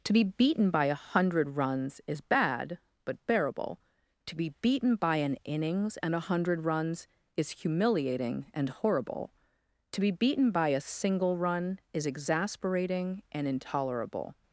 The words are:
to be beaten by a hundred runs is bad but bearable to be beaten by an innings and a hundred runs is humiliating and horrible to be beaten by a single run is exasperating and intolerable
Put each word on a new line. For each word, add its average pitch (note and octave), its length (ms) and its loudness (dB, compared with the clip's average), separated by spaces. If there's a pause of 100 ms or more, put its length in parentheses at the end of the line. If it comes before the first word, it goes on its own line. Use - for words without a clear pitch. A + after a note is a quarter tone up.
to - 80 2
be A3+ 100 8
beaten G#3+ 480 4
by D#3 140 4
a C#3+ 100 2
hundred E3+ 640 2
runs C3+ 500 -2
is D3 140 -6
bad D#3 580 0 (260)
but C3 220 -6
bearable E3+ 520 -2 (460)
to - 100 -12
be D#3+ 260 -4
beaten B3 340 2
by E3 220 2
an C#3+ 260 0
innings E3 540 -2
and E3 180 -2
a E3+ 60 0
hundred E3+ 420 0
runs D#3+ 460 -2 (260)
is D#3 160 -2
humiliating C#3 1040 0
and C#3 140 0
horrible - 640 -2 (580)
to - 80 -4
be G3+ 140 2
beaten B3 400 2
by E3 160 2
a C3+ 100 2
single F#3 580 0
run F3 440 -2 (120)
is D3+ 140 -2
exasperating F#3 1160 -2 (100)
and D3 160 -2
intolerable B2+ 880 -4 (160)